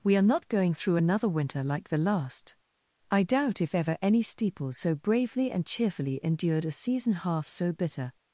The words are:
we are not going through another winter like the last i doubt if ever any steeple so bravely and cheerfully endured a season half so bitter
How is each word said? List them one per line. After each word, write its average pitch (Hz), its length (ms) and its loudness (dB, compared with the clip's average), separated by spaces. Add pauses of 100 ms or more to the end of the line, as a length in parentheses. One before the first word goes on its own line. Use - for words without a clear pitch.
we 196 140 4
are 196 60 4
not 247 240 4
going 185 260 2
through 170 240 0
another 175 320 2
winter 147 340 -2
like 143 280 -4
the 156 80 0
last 165 580 -2 (560)
i 196 120 4
doubt 262 360 0
if 170 160 -2
ever 160 260 0
any 214 200 4
steeple 185 500 -4
so 160 240 -2
bravely 247 560 0
and 175 140 -2
cheerfully 143 580 -2
endured 165 400 0
a 156 80 -2
season 247 420 -2
half 165 360 -2
so 175 240 -2
bitter 143 400 -4 (200)